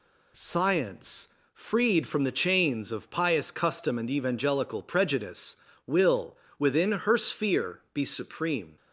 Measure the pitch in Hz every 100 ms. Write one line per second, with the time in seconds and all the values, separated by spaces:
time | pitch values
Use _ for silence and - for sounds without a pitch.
0 | _ _ _ - - 170 190 180 107 90
1 | - - - _ _ - - 226 247 175
2 | 131 147 135 127 180 185 170 117 101 110
3 | - - 175 160 131 - 165 - 147 120
4 | 117 143 127 120 139 139 123 107 - 180
5 | 185 135 101 85 - - _ _ - 156
6 | 190 123 85 - _ _ 143 139 190 196
7 | 202 226 - - 214 156 92 87 _ 143
8 | 143 - 113 - 165 135 80 78 _